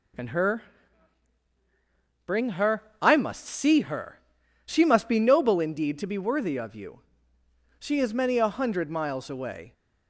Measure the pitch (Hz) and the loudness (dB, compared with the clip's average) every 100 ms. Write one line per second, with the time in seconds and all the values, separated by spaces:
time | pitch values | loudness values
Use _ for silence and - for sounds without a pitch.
0 | _ - 120 156 190 226 - _ _ _ | _ -12 -6 -2 -2 -2 -8 _ _ _
1 | _ _ _ _ _ _ _ _ _ _ | _ _ _ _ _ _ _ _ _ _
2 | _ _ - 208 247 175 208 220 _ _ | _ _ -4 -2 -2 0 0 0 _ _
3 | 185 302 139 - - - 285 311 160 147 | 4 4 2 -6 -10 -2 4 4 2 -8
4 | - - _ _ _ _ - - 330 226 | -8 -18 _ _ _ _ -4 2 6 4
5 | - 220 226 302 247 185 156 156 147 143 | 4 2 6 4 4 2 0 -2 -4 -4
6 | 190 202 190 294 196 131 113 104 92 - | -6 -6 -4 -4 -4 -4 -6 -10 -14 -14
7 | _ _ _ _ _ _ _ _ - 294 | _ _ _ _ _ _ _ _ -4 -2
8 | 247 226 254 247 220 220 254 185 151 160 | 0 -2 0 2 0 0 -2 -2 -4 -4
9 | 151 135 - 131 127 92 85 _ _ _ | -4 -6 -8 -10 -8 -10 -16 _ _ _